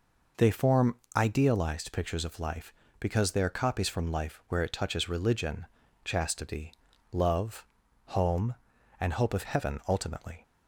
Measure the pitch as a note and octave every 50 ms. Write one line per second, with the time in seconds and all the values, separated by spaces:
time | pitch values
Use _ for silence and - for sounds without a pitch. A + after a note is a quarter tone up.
0 | _ _ _ _ _ _ _ - A#2+ A2 G#2 - - C3 C3 C3 B2 A#2+ - _
1 | _ _ - A2+ A2 A2+ G#2+ C3+ C#3 C#3 A#2+ G2 E2+ D#2+ D2+ D#2 - - - -
2 | F2 - - E2 D#2+ E2 - - E2 D#2 D#2 E2 - - _ _ _ _ _ _
3 | - G2 - A2 G#2 F#2 - G2 F#2+ F2 - - - B2+ - - F#2+ - - F2+
4 | E2 E2 D#2+ D#2 D#2 D#2+ - - _ _ F2 F2 E2 E2 - - G2+ F#2 - E2+
5 | E2 F2 F2 E2+ F#2 A2+ A#2 G#2+ - D#2 D2 - E2+ _ _ _ _ _ _ _
6 | _ - - F2+ D#2+ - - - - - - D2+ D#2 D#2+ _ _ _ _ _ _
7 | _ _ - F2+ F2 F2 E2+ F2 G#2 A2+ - - - _ _ _ _ _ _ _
8 | _ - - G2+ F2+ F2 F2 F2 G#2 A#2+ B2 _ _ _ _ _ _ _ - _
9 | F#2 F2+ E2 - A#2+ A2+ - F#2+ - - - D3 - D2+ C#2+ D2 - - F#2+ -
10 | - D#2 D#2+ - - F2 E2 E2 _ _ _ _ _